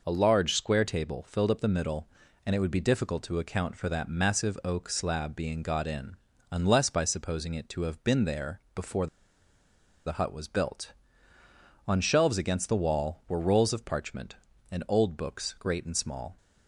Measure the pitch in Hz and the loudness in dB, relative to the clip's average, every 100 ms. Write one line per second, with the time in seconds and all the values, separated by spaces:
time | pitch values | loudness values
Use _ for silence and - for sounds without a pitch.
0 | - 87 101 110 85 - - 107 107 85 | -2 4 6 6 4 -2 2 2 2 0
1 | 78 65 - - 104 110 110 90 80 76 | -2 -6 -6 0 2 2 2 2 0 -4
2 | - - - _ - 98 95 92 120 123 | -8 -20 -20 _ -2 2 2 2 2 2
3 | - 82 - 85 82 98 87 - 87 80 | 2 -4 -2 -2 0 -2 -2 -4 -2 -2
4 | 78 82 95 101 110 95 90 87 - - | -2 0 2 2 -2 -2 -2 -4 -4 -4
5 | 87 82 76 76 80 80 78 78 78 73 | -2 -2 -4 -4 -4 -4 -2 -2 -2 -6
6 | 67 90 _ _ _ 87 90 120 135 - | -8 -16 _ _ _ 0 4 4 4 0
7 | 80 87 - 82 82 80 - - 82 78 | 0 -4 -4 -4 -4 -6 -6 -4 -4 -2
8 | - 135 90 76 69 92 _ - - 98 | 0 2 2 -2 -6 -10 _ -10 -4 -2
9 | 87 _ _ _ _ _ _ _ _ _ | -2 _ _ _ _ _ _ _ _ _
10 | - - 87 76 80 101 85 - - - | -8 -4 -4 -4 -4 -2 -2 -4 -16 -16
11 | _ _ _ - - - - _ - 95 | _ _ _ -20 -20 -20 -20 _ 0 2
12 | 90 151 165 101 87 92 - 107 82 76 | 4 4 4 2 0 -2 0 0 2 2
13 | 76 78 - 85 85 104 113 113 - 73 | 0 -6 -4 -2 4 4 4 -2 -4 -6
14 | - 65 - - _ _ _ 90 - 104 | -6 -12 -14 -16 _ _ _ -8 2 2
15 | 107 76 71 - - - 92 85 82 82 | 2 0 -8 -6 -10 -6 -2 -2 -2 -6
16 | 78 65 60 - _ _ | -6 -8 -10 -14 _ _